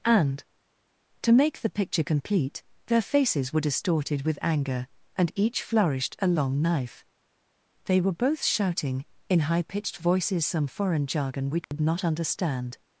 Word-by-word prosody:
And, 155 Hz, -13 st, +3 dB, 0.8 s
to 230 Hz, -, +3 dB
make 280 Hz, +6 st, +5 dB
the 225 Hz, -, 0 dB
picture 195 Hz, -6 st, -1 dB
complete, 150 Hz, 0 st, -1 dB, 0.2 s
their 230 Hz, -1 st, +3 dB
faces 195 Hz, -, +1 dB
were 155 Hz, -, +2 dB
distorted 150 Hz, -1 st, 0 dB
with 155 Hz, -1 st, -1 dB
anger, 140 Hz, -6 st, -1 dB, 0.3 s
and 180 Hz, -4 st, +2 dB
each 220 Hz, +4 st, +1 dB
flourished 165 Hz, -, +1 dB
a 190 Hz, -, +1 dB
long 145 Hz, -6 st, +1 dB
knife. 150 Hz, -6 st, -1 dB, 0.8 s
They 185 Hz, 0 st, +3 dB
were 190 Hz, +5 st, 0 dB
both 295 Hz, +2 st, 0 dB
shouting, 150 Hz, -9 st, 0 dB, 0.2 s
in 180 Hz, -3 st, +4 dB
high 165 Hz, +3 st, +1 dB
pitched 205 Hz, +5 st, -5 dB
voices, 175 Hz, -1 st, +1 dB
some 155 Hz, -3 st, 0 dB
foreign 160 Hz, 0 st, -1 dB
jargon 135 Hz, -1 st, -2 dB
we 165 Hz, -, 0 dB
could 145 Hz, -2 st, -10 dB
not 160 Hz, +4 st, 0 dB
understand. 155 Hz, -6 st, -2 dB
165 Hz, 150 wpm, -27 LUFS, 145-195 Hz, 0.8 s, make